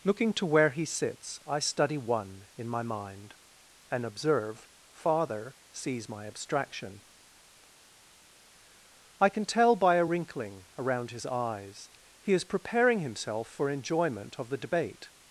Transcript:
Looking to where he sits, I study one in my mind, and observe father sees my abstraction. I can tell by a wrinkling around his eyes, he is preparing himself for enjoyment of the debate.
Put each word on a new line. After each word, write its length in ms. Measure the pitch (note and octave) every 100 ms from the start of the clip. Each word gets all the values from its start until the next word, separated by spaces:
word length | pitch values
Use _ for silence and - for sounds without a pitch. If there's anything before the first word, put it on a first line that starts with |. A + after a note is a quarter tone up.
Looking 300 | F#3 G3+ A3+
to 140 | - F3
where 240 | D#3 D3+
he 140 | B2+
sits, 540 | D3+ - C3 - - -
I 140 | - D3
study 400 | - - C#3+ D3+
one 460 | A#2 A#2 G2 G2 G2 -
in 100 | A#2
my 140 | A#2
mind, 540 | A#2 G#2+ G2+ G2 G2+ - - - - - -
and 120 | B2+
observe 640 | A#2 G#2 D3+ C#3 G#2+ A2 - - -
father 640 | - E3+ D#3+ D#3 G#2+ A#2+ - -
sees 380 | - C#3+ B2 G#2+
my 160 | G#2+
abstraction. 760 | G#2+ - - D3 C3+ - G#2 G2+ - - - - - - - - - - - - - - - - - - - - - -
I 80 | G3
can 160 | A3
tell 300 | G3+ A3+ A#3
by 220 | A3+ F#3 F3
a 80 |
wrinkling 600 | E3+ F3 D#3+ C#3+ G#2+ G2 - -
around 320 | C3 B2 A#2+
his 140 | A#2
eyes, 640 | C3+ B2 A#2+ G#2 G2 - - - - -
he 120 | -
is 100 | F#3
preparing 560 | - G3 - A#3+ B3 A3+
himself 460 | C#3+ G#2 - A2 A2+
for 220 | - C#3+
enjoyment 680 | C#3+ A#2+ D#3+ E3+ G#2 G#2 -
of 100 | A#2+
the 80 | C3+
debate. 520 | C3+ E3+ A#2+ - - - -